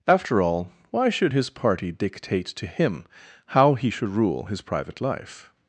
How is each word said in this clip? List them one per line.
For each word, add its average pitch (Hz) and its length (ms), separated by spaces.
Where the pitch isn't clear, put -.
After 170 340
all, 87 300
why 247 180
should 175 240
his 131 180
party 92 420
dictate 92 560
to - 200
him 95 400
how 139 260
he 117 160
should 104 200
rule 95 340
his 98 180
private - 400
life? - 520